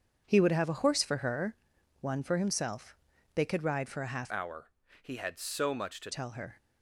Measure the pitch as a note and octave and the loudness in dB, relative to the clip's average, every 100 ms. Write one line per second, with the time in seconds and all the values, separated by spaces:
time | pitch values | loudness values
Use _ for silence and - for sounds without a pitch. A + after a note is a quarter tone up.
0 | _ _ _ G#3 F3 E3 D#3+ D3+ C#4+ C#4+ | _ _ _ 8 8 4 2 2 2 4
1 | - C#3+ C3 B2 G3 - _ _ _ _ | 0 0 0 0 -4 -6 _ _ _ _
2 | C#3 C3+ C3+ F3 G3 - B2+ A2 - - | -4 -4 0 0 2 0 -2 -6 -12 -20
3 | _ _ _ - D3+ F#3 D#3 C#3 C3+ D3 | _ _ _ 0 0 0 0 0 -2 -4
4 | C3+ B2+ B2 G#2+ F2 D#2+ - _ _ - | -4 -4 -4 -4 -4 -10 -14 _ _ -20
5 | - B2 F#2+ E2+ - - C#3+ C3 G2 - | -10 -6 -6 -6 -8 0 0 0 -4 -6
6 | G#2 - B2 A#2 A2+ - _ _ | -10 -8 -8 -8 -12 -12 _ _